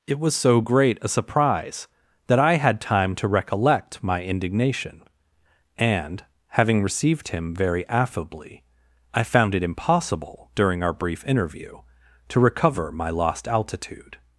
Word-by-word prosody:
It 140 0 -2
was 160 -1 +1
so 120 -5 +5
great 125 0 +3
a - - -3
surprise 145 -2 0 0.4
that 125 +1 +5
I 160 +4 +6
had 130 -8 +2
time 95 -4 0
to 105 - -2
recollect 100 -2 0
my 90 -1 -1
indignation, 95 +8 -3 0.8
and, 95 -6 -1 0.3
having 115 -2 +3
received 150 +10 0
him 85 0 -6
very 90 -1 -2
affably, 120 - -4 0.5
I 115 - +2
found 115 -3 +3
it 90 -2 0
impossible, 85 - -2
during 95 -4 +1
our 85 -1 0
brief 85 -2 -6
interview, 125 - -3 0.5
to - - +1
recover 125 - +2
my 80 +1 -5
lost 85 +7 -2
altitude. 110 -2 -5
105 Hz, 140 wpm, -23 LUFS, 90-125 Hz, 0.8 s, I